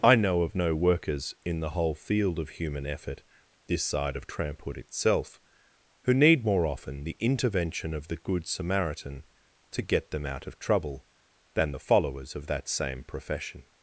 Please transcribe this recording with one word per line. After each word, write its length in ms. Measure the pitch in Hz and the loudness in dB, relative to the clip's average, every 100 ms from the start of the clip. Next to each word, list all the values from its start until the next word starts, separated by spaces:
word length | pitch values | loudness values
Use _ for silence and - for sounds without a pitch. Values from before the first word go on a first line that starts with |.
I 120 | 170 | 8
know 260 | 123 101 87 | 8 6 4
of 140 | 82 | 2
no 200 | 90 87 | 2 2
workers 600 | 80 87 85 - 73 - - | 4 4 4 0 -4 -4 -8
in 140 | 87 82 | -4 -2
the 120 | 78 | -2
whole 220 | 85 82 | 0 -2
field 460 | 76 - 107 98 82 | -2 -2 0 2 0
of 100 | 76 | -6
human 380 | - 82 71 69 | -6 -4 -4 -6
effort 340 | 71 - 71 _ _ _ _ - | -8 -8 -10 _ _ _ _ -4
this 160 | 85 | -2
side 320 | - 73 71 | 0 -2 -2
of 100 | 69 | -4
tramphood 500 | - - 76 71 - | -8 -6 -6 -4 -8
itself 640 | 67 - - 107 92 - - _ _ _ _ _ _ | -10 -10 0 2 2 -2 -16 _ _ _ _ _ _
who 80 | - | 2
need 300 | 127 151 160 | 6 6 6
more 220 | 110 98 | 4 2
often 380 | 80 71 - 69 | 2 -2 -8 -8
the 140 | 76 - | -8 -2
intervention 720 | 117 135 120 95 82 - 82 | 0 0 0 0 -2 -4 -6
of 140 | 80 78 | -6 -6
the 100 | 82 | -6
Good 300 | - 90 82 | -2 -2 -2
Samaritan 760 | - 87 98 85 73 71 69 - _ _ _ _ | -6 -2 0 -2 -4 -10 -12 -14 _ _ _ _
to 140 | - | -8
get 260 | 101 85 - | 0 -2 0
them 160 | 78 | -4
out 220 | 71 67 - | -4 -6 -10
of 100 | - | -10
trouble 480 | - 104 78 69 _ _ _ _ _ | 0 0 0 -8 _ _ _ _ _
than 220 | - 78 | -2 -2
the 80 | 67 | -4
followers 560 | - 110 76 67 67 - | 2 4 4 -4 -10 -10
of 100 | 73 | -6
that 220 | 71 - | -6 -4
same 340 | - 69 65 | -4 -4 -6
profession. 640 | - 67 - 73 - 76 - _ | -8 -10 -6 -6 -6 -14 -20 _